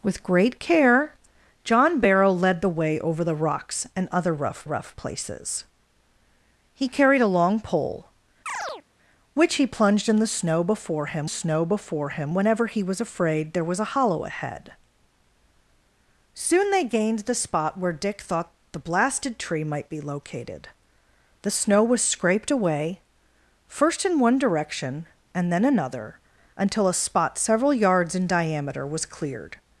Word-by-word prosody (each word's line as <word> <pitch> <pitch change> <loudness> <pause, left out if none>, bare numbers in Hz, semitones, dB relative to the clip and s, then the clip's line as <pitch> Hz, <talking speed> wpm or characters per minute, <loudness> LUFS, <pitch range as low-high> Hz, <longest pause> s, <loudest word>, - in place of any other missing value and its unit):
With 195 -3 -3
great 185 +7 +2
care 300 -3 +5 0.5
John 260 +7 +4
Barrow 195 -3 +6
led 185 -1 +1
the 195 - +2
way 160 -2 -1
over 165 +1 -2
the 170 -2 -1
rocks 155 -1 -3
and 185 -1 -2
other 180 -1 0
rough 145 -3 -6
rough - - -7
places. - - -7 1.1
He 270 - -2
carried 270 0 +5
a - - +5
long 185 +3 +2
pole, - - -4 1.2
which 335 +3 +4
he 280 - +3
plunged 210 -2 +2
in 215 - +4
the 220 - +3
snow 170 -6 0
before 170 -6 -3
him 155 -1 -5
snow 165 -2 -1
before 165 -6 -3
him 155 +1 -5
whenever 225 +4 +2
he 215 -3 -3
was 190 +2 -4
afraid 155 -8 -2
there 175 -2 -1
was 180 +4 -3
a 215 - -3
hollow 275 -2 +1
ahead. - - -10 1.6
Soon 395 +4 +2
they 380 -3 +3
gained 225 -2 -1
the 245 +4 -3
spot 190 -7 -2
where 180 -1 -2
Dick 200 +6 -5
thought 170 -1 -4 0.2
the - - -9
blasted 265 - 0
tree 160 -6 -4
might 145 -2 -6
be 155 - -9
located. 145 -1 -11 0.7
The 205 - -2
snow 205 +1 +4
was 240 -1 +3
scraped 200 0 +2
away, 175 - -1 0.7
first 320 +7 +1
in 360 -5 +2
one 245 0 +4
direction 150 - -2 0.3
and 175 -1 -1
then 175 +7 +2
another, 130 - -1 0.4
until 200 0 +1
a 180 - 0
spot - - 0
several 230 +6 +3
yards 185 - +3
in 185 0 -1
diameter 160 -7 -2
was 160 +3 -4
cleared. 150 -4 -10
190 Hz, 155 wpm, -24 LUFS, 165-230 Hz, 1.6 s, Barrow